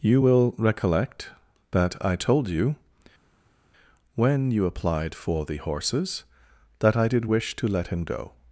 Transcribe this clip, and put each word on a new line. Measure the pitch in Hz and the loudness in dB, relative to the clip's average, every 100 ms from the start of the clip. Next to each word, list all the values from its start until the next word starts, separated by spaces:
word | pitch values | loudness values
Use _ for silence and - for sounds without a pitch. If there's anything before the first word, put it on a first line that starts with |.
You | 104 131 | 4 4
will | 131 123 123 - | 6 4 4 2
recollect | 110 - 98 82 127 - - - _ _ _ | 0 2 0 0 -2 -8 -18 -18 _ _ _
that | 92 90 - | 0 0 0
I | 98 | -4
told | 90 - 143 110 | -2 0 0 0
you, | 82 120 151 _ _ - _ _ _ _ _ _ _ _ _ _ | 0 0 -2 _ _ -20 _ _ _ _ _ _ _ _ _ _
when | - 123 143 131 | 0 2 2 0
you | 110 | 2
applied | 92 - 87 78 80 | 0 0 -2 -2 -4
for | - - 80 | -6 -4 -4
the | 73 73 | -4 -6
horses, | - 73 - 127 185 - - _ _ _ _ _ | -6 -4 -4 -4 -4 -10 -14 _ _ _ _ _
that | 110 110 | 2 2
I | 113 | 2
did | 123 | 0
wish | 113 110 - | 0 -2 -2
to | - 117 | -4 -2
let | 95 85 | -2 -2
him | 87 | -4
go." | 82 57 - - - | -4 -8 -10 -18 -20